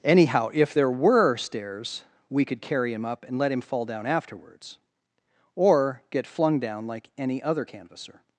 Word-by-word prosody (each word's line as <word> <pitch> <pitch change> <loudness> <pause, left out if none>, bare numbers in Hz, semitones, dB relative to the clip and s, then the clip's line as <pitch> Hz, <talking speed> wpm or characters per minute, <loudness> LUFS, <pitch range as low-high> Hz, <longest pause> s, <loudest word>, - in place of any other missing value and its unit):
Anyhow, 155 -8 +6
if 150 -1 +2
there 140 -4 +3
were 135 - +5
stairs 105 0 -7 0.3
we 140 0 +1
could 130 -3 -7
carry 125 -6 -2
him 110 +1 -6
up 120 +1 -7
and 125 - -5
let 140 0 +1
him 125 -2 -2
fall 120 -2 -4
down 110 0 -8
afterwards, 145 - -6 0.8
or 135 -8 +4
get 135 -3 -3
flung 155 -3 +1
down 110 -2 -6
like 115 0 -10
any 130 -1 -4
other 155 0 -2
canvasser." - - -17
130 Hz, 170 wpm, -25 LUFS, 115-150 Hz, 0.8 s, Anyhow